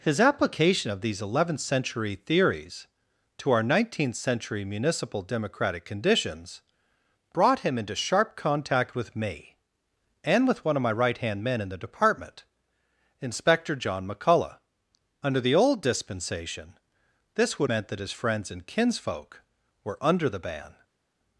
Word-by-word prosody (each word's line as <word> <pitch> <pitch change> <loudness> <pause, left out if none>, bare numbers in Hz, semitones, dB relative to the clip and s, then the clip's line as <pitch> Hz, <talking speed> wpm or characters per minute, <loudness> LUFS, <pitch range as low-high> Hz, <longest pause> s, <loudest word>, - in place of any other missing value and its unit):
His 155 -3 +1
application 195 - +4
of 100 -2 -5
these 110 -3 -3
eleventh 145 - 0
century 115 -6 -2
theories 100 - +1 0.5
to - - -1
our 110 - +5
nineteenth 155 - +1
century 115 -5 -3
municipal 115 +2 -2
democratic 100 -3 -4
conditions 100 - 0 0.7
brought 265 0 +5
him 155 -8 -1
into 105 -2 -5
sharp 215 - +2
contact 145 -5 0
with 120 -4 -6
me, 100 -9 -7 0.7
and 235 +6 +4
with 240 -8 0
one 155 -1 +2
of 135 - +1
my 120 -2 +2
right 120 +2 +1
hand 105 -4 -3
men 125 -2 -1
in 100 - -7
the 95 - -9
Department, - - 0 0.7
Inspector 165 +6 +2
John 95 -7 -4
McCullough. 165 - +2 0.6
Under 135 -2 +1
the 125 +1 +2
old 270 -4 +5
dispensation 90 -8 -4 0.6
this 230 -2 +1
would 140 -3 +1
meant 110 -4 -1
that 105 - -7
his 100 - -6
friends 110 -4 -2
and 90 0 -13
kinsfolk 225 - -2 0.4
were - - -8
under 160 0 +3
the 100 -6 -7
ban. - - -10
120 Hz, 145 wpm, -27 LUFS, 105-165 Hz, 0.7 s, our